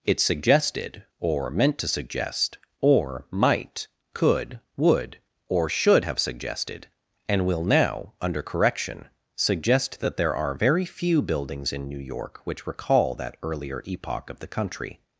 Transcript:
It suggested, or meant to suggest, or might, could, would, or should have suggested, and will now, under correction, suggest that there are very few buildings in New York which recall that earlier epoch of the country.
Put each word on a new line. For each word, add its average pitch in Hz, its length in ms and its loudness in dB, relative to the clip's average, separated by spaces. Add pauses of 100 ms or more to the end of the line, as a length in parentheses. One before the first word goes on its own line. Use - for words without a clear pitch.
It 98 160 2
suggested, 98 840 2 (160)
or 71 320 0
meant 131 260 2
to - 100 -4
suggest, - 680 -4 (220)
or 87 500 2
might, - 580 0 (280)
could, 117 440 2 (160)
would, 113 440 2 (280)
or 85 220 2
should 104 360 4
have 78 180 -2
suggested, 60 680 -6 (420)
and 98 160 2
will 85 200 2
now, 98 560 0
under 85 200 -2
correction, - 680 -2 (260)
suggest 113 640 0
that - 180 -2
there 82 200 2
are 71 180 -2
very 151 320 2
few 175 380 0
buildings 71 500 -2
in 69 160 -4
New 69 100 -6
York 65 460 -8
which - 220 -6
recall 95 480 2
that 60 280 -6
earlier 71 440 -4
epoch 58 420 -6
of - 120 -10
the - 80 -10
country. - 520 -6 (200)